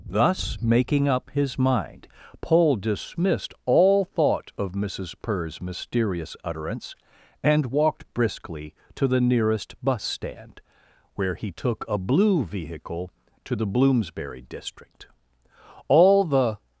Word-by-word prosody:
Thus 120 - +1
making 125 +5 +3
up 130 -2 0
his 140 -2 -1
mind, 130 - 0 0.3
Paul 165 -3 +4
dismissed 115 - -2
all 195 +9 +5
thought - - 0
of 95 -2 -4
Missus 100 -2 -5
Purr's 90 -7 -5
mysterious 90 -1 -3
utterance, 80 -2 -6 0.5
and 150 -1 +3
walked 150 +4 0
briskly 85 -9 -3 0.2
to 135 - +1
the 130 -1 +2
nearest 110 -4 +1
bus 125 -5 0
stand, - - -7 0.5
where 95 -2 -2
he 100 +4 -7
took 115 +7 -4
a 105 -2 -1
blue 160 - +3
vehicle 85 -1 -8 0.3
to - - -2
the 110 - -2
Bloomsbury 110 - 0
district. 60 - -13 0.8
All 190 +7 +7
the 130 - +1
115 Hz, 120 wpm, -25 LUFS, 95-140 Hz, 0.8 s, All